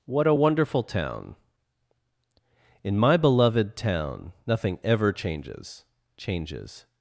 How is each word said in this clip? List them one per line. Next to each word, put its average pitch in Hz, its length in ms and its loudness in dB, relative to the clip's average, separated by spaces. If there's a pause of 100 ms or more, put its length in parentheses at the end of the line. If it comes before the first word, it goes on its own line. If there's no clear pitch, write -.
What 143 200 -2
a 156 80 6
wonderful 151 540 2
town!" 57 500 -6 (1500)
In 101 120 0
my 127 200 4
beloved 120 580 4
town 76 560 -4 (160)
nothing 110 340 -2
ever 107 300 2
changes - 720 -10 (340)
changes. 78 680 -8 (160)